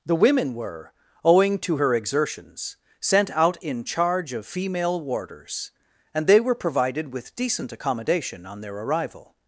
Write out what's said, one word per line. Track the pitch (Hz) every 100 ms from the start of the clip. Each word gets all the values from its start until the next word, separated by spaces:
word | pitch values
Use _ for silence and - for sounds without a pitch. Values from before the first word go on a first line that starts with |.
The | -
women | 165 226 285 147
were, | 117 107 82 78 _ _ _
owing | 165 180 196 196
to | -
her | 147 143
exertions, | 120 110 143 151 - 80 - - - _ _
sent | - 196 202
out | 156 165 175
in | 165 120
charge | 117 - 175 185 156
of | 120
female | 104 180 190 180 175 180
warders, | 143 120 90 80 - - - _ _ _ _
and | 156 156
they | 208
were | 233
provided | 247 175 135 127 131 151
with | 123 -
decent | - 247 - 135
accommodation | 117 143 117 113 175 - 90
on | 92 104
their | 104
arrival. | 101 113 160 139 87 - _